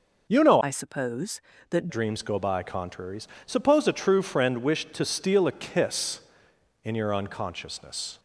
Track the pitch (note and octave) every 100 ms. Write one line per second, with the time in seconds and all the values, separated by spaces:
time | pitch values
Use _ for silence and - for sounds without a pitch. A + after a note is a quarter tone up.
0 | _ _ _ A#3+ D#4 D#3 C#3 - - C#3+
1 | B2 A#2+ G3 - _ - _ E3+ F3 A#2
2 | A2 A2 - G2+ G2 F#2 - G2 F2+ -
3 | F#2 G2+ - - - B3 - D4+ G#3+ -
4 | - F#3+ - D3 B2+ B2 C3 D#3 - -
5 | D3+ - F#3+ G3 E3 - - F3+ D3 -
6 | - - _ _ _ _ _ _ A2 A2+
7 | G#2+ G2+ G2 - F#2+ E2+ - - C#2 -
8 | - -